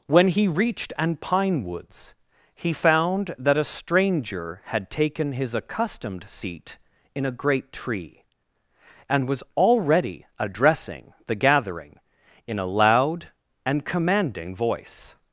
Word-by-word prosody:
When 175 +5 +7
he 205 +3 +3
reached 210 +7 -1
an 160 0 0
pine 185 - 0
woods 90 -1 -11 0.4
he 170 -1 -3
found 170 +4 +2
that 140 +2 +3
a 150 - +3
stranger 120 - -1
had 100 -4 -4
taken 150 -1 -1
his 125 -2 -4
accustomed 110 - -5
seat 85 -5 -9 0.4
in 135 -1 -3
a 135 - -1
great 135 +1 -1
tree 100 -10 -7 0.8
and 135 -1 +1
was 140 -2 -2
already 180 -8 +3
addressing 105 - +1
the 115 - -1
gathering 100 - +2 0.5
in 110 -3 -5
a 95 - -2
loud 115 - +3 0.4
and 140 +2 0
commanding 165 - -1
voice. 115 +4 -4
140 Hz, 125 wpm, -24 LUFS, 105-170 Hz, 0.8 s, When